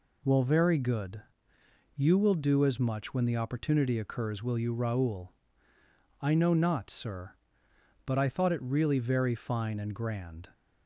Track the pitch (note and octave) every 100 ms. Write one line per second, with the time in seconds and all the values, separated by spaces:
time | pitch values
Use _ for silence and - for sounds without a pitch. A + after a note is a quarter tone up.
0 | _ _ C3+ C3+ B2+ D#3 F3 D#3+ B2 A#2
1 | F#2+ G#2 - _ _ _ _ _ _ -
2 | C#3+ F#3+ G#3 F3 C#3+ C#3+ C#3+ B2+ A#2+ G#2+
3 | - B2+ A#2+ A#2 A2+ A#2+ - D3+ C3 A#2
4 | G#2 - A2 G#2 A#2+ A#2+ A#2 A#2 A#2+ B2
5 | B2+ G2 F2+ _ _ _ _ _ _ _
6 | _ _ C#3+ D#3 E3+ E3 E3+ C#3+ - -
7 | A#2 F#2 F#2+ _ _ _ _ _ _ _
8 | - C3 C#3 - F#3 E3 B2+ C#3+ D#3 C#3
9 | A#2+ C3 B2+ A#2 - A#2 A2 G#2+ G#2 G2+
10 | A2+ G#2 F2 E2 - _ _ _